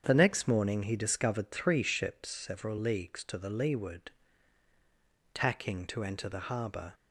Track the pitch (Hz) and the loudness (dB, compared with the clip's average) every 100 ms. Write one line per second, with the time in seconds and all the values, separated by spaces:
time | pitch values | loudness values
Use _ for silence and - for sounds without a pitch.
0 | - 135 190 - - 113 101 104 101 113 | 6 8 8 6 2 4 4 0 0 -2
1 | 107 - 117 104 98 - 180 160 101 - | -2 0 2 0 -4 0 2 2 2 0
2 | 92 - - - - 87 110 107 113 104 | -2 -6 -12 -10 -8 -6 -4 -2 0 0
3 | 87 - - 92 95 107 147 131 95 87 | -4 -12 -8 -8 -4 -2 0 0 -4 -8
4 | - _ _ _ _ _ _ _ _ _ | -16 _ _ _ _ _ _ _ _ _
5 | _ _ _ - 131 113 - 92 87 - | _ _ _ -2 -2 0 -6 -6 -6 -6
6 | 98 95 104 95 - 123 113 87 87 - | -4 -6 -8 -8 -6 -6 -4 -8 -10 -16
7 | _ | _